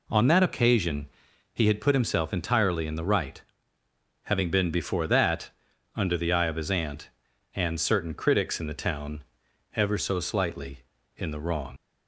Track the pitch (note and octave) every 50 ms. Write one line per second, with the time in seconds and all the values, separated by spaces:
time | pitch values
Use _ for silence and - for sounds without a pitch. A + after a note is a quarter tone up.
0 | _ _ - G#2+ A2+ C3 E3 F#3 F#3 - - - A#2+ A#2+ B2 A2 E2+ E2+ D2+ C#2+
1 | C#2+ - _ _ _ _ _ _ _ _ _ - A2 G#2 G#2 G2+ - C#3+ C3+ C3+
2 | A#2 - - F2+ D#2+ D2+ - F#2 - - B2 A#2 G#2+ F#2+ F2 E2 D#2+ D#2 D#2 D#2+
3 | E2 F#2 G#2 F#2+ D2 C2+ - - - _ _ _ _ _ _ _ _ _ _ _
4 | _ _ _ _ _ - F2+ F#2 F#2 E2+ E2 F#2+ F2+ E2+ D#2+ F2 - - - F2
5 | D#2+ D#2 A#2+ C3+ A#2 F2 E2 E2 - - _ _ _ _ _ _ _ _ _ A2+
6 | G2+ F2+ F2 E2 E2+ E2 F2 F2 E2+ E2 D#2 E2 D#2 E2+ G2 F2 D#2+ D2+ D2 D2+
7 | - - _ _ _ _ _ _ _ _ _ G2 F2 E2 E2 D#2+ - - A2+ G2
8 | E2+ E2 D#2 - - D3 C3+ G#2+ F#2 - - - E2 D2+ D2+ - - F2+ D#2 D2
9 | D2 D2 D2+ D#2 - _ _ _ _ _ _ _ _ _ - G#2+ G#2+ G2+ G#2 G2
10 | - - G2 F2+ E2+ - - G2+ F#2 E2+ D#2+ - C#2+ C#2+ C#2 - _ _ _ _
11 | _ _ _ - G2 D#2+ D2 D2+ D2+ E2+ E2 D2+ C#2 C2 C2 - _ _ _ _
12 | _